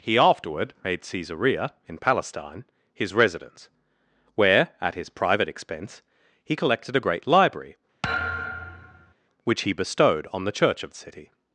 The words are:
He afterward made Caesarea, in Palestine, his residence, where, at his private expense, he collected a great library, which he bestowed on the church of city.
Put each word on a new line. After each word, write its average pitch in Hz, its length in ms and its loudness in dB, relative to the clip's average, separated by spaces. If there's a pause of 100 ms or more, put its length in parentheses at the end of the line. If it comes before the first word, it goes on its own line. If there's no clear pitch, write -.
He 113 160 0
afterward 104 560 2 (100)
made 92 200 -4
Caesarea, 87 680 -4 (140)
in 82 120 -14
Palestine, 82 640 -4 (260)
his 98 220 -6
residence, 90 560 0 (640)
where, 104 360 6 (120)
at 87 140 -4
his 87 140 -10
private 95 380 0
expense, - 540 -12 (420)
he 156 120 -4
collected 127 420 -2
a 135 60 2
great 87 260 -2
library, 139 480 2 (1700)
which 117 180 0
he 101 120 -2
bestowed 92 600 0
on 95 120 -6
the 101 60 -2
church 127 320 0
of 76 120 -16
city. - 340 -20 (260)